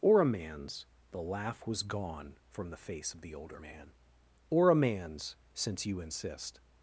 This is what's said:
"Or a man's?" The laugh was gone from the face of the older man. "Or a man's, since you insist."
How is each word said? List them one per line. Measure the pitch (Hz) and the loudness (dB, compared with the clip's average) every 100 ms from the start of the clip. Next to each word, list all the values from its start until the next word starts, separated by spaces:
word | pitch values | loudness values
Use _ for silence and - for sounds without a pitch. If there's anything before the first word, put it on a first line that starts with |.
"Or | 180 214 | 10 8
a | |
man's?" | 151 101 78 76 69 - - _ _ | 8 2 -4 -8 -10 -10 -14 _ _
The | 92 | -8
laugh | 85 98 107 - - | -4 -4 -4 -6 -6
was | 107 | -4
gone | 101 104 92 76 73 - _ | -4 -4 -4 -8 -12 -16 _
from | - 90 | -10 -10
the | 82 | -10
face | - 80 - | -10 -8 -8
of | 85 | -10
the | 82 | -12
older | 73 80 73 | -12 -12 -14
man. | 76 76 71 _ _ _ _ _ _ | -14 -16 -20 _ _ _ _ _ _
"Or | 160 180 | 6 6
a | |
man's, | 156 131 101 85 76 - - _ | 8 4 2 -6 -8 -12 -14 _
since | - - 90 | -6 -4 -2
you | 104 92 | -4 -4
insist." | 80 - 90 69 - - _ _ | -6 -8 -8 -8 -12 -14 _ _